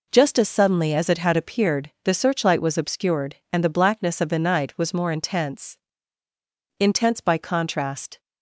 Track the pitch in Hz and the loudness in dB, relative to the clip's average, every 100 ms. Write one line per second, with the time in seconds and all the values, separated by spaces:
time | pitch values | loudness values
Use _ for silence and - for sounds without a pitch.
0 | _ 233 285 - 214 - 196 180 156 151 | _ 4 4 2 0 2 2 2 0 0
1 | 170 170 175 165 - - 196 143 135 _ | 0 0 2 0 -2 -2 0 0 -6 _
2 | - 185 262 277 208 170 160 160 147 - | -4 0 0 2 2 2 0 -2 -6 -4
3 | 185 156 139 - _ 175 170 156 190 220 | -2 -2 -4 -10 _ 0 0 2 2 2
4 | 175 170 156 160 165 175 139 - 165 175 | -4 -2 -2 0 0 0 -2 -4 -4 -2
5 | 175 160 - 185 147 139 - - _ _ | -2 -4 -4 -4 -4 -8 -16 -20 _ _
6 | _ _ _ _ _ _ _ _ 202 196 | _ _ _ _ _ _ _ _ 0 2
7 | 233 226 - 165 - 170 160 160 139 139 | 0 0 0 -2 -2 -4 -2 -4 -6 -8
8 | - - _ _ | -14 -20 _ _